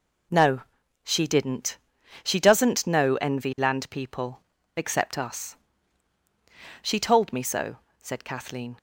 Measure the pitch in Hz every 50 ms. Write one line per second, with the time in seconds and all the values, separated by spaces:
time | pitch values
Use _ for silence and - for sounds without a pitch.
0 | _ _ _ _ _ _ 170 170 156 143 131 127 - _ _ _ _ _ _ _
1 | _ - - - 160 139 147 143 - 135 127 - - - - _ _ _ _ _
2 | _ _ - - _ - - 185 - 196 220 - 254 240 - - - 175 170 156
3 | 139 135 131 - - 147 139 135 - 135 131 - 135 131 131 135 131 - - 143
4 | 131 - - - 127 123 131 - _ _ _ _ _ _ _ 170 160 - - -
5 | - - - 147 127 117 - - - - - _ _ _ _ _ _ _ _ _
6 | _ _ _ _ _ _ _ _ _ _ _ - - - - - - - - 208
7 | - - 240 233 202 - - 127 127 - - - - 107 127 - _ _ _ _
8 | _ - 131 - - - 135 123 - - - 127 120 120 123 -